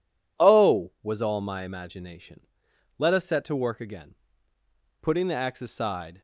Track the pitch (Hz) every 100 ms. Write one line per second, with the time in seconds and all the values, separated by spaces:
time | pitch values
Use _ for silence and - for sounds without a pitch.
0 | _ _ _ _ 180 214 196 110 85 _
1 | 107 107 110 104 101 95 92 92 90 98
2 | 90 85 - - _ _ _ _ _ _
3 | 156 185 - 156 - 143 120 110 107 107
4 | 143 - _ _ _ _ _ _ _ _
5 | - 160 185 139 127 - 123 - 110 90
6 | 82 87